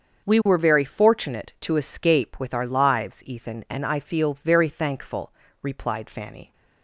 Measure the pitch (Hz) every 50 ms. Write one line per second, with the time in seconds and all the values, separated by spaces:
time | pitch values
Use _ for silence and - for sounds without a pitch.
0 | _ _ _ _ _ 190 214 226 214 202 185 165 165 160 151 147 143 - - -
1 | 208 220 226 226 - 147 123 107 - - _ _ - - 160 151 139 - - -
2 | - 165 165 143 110 _ - - 131 120 - 120 123 123 131 131 139 139 127 117
3 | 110 98 - - - - 127 113 _ 117 110 113 - _ 113 139 143 117 151 143
4 | - - - 151 156 147 143 - _ 160 170 170 165 147 - - - 143 139 131
5 | - - - 101 78 _ _ _ _ _ _ _ - 139 131 - - 123 110 113
6 | 110 - - 113 107 107 107 107 - _ _ _ _ _ _ _